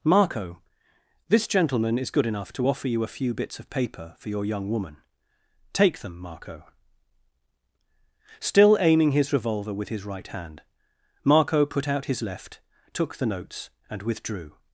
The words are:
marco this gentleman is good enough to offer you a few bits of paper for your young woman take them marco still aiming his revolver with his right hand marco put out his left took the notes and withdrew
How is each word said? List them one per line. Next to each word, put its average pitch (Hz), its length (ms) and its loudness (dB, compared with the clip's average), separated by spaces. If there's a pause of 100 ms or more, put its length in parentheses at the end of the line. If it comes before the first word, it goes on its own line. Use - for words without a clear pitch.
marco 151 560 2 (680)
this 220 180 4
gentleman 127 520 2
is 131 100 -6
good 139 160 2
enough 107 260 -4
to 127 160 -2
offer 135 220 -2
you 113 160 0
a - 140 -10
few 123 160 -2
bits - 260 -6
of - 80 -18
paper 85 500 -6
for - 120 -10
your 104 160 -4
young 101 240 -4
woman 90 280 -4 (760)
take - 260 2
them 87 200 -10
marco 82 460 -12 (1800)
still 208 400 6
aiming 160 320 4
his 143 200 2
revolver 107 420 -2
with 101 160 -6
his 101 160 -6
right 98 200 -10
hand 82 360 -10 (600)
marco 147 440 4
put 143 200 -4
out 143 200 -4
his 127 160 -4
left - 380 -10 (340)
took 165 220 -2
the 131 100 -2
notes 92 440 -6 (200)
and 101 120 -8
withdrew 101 520 -6 (200)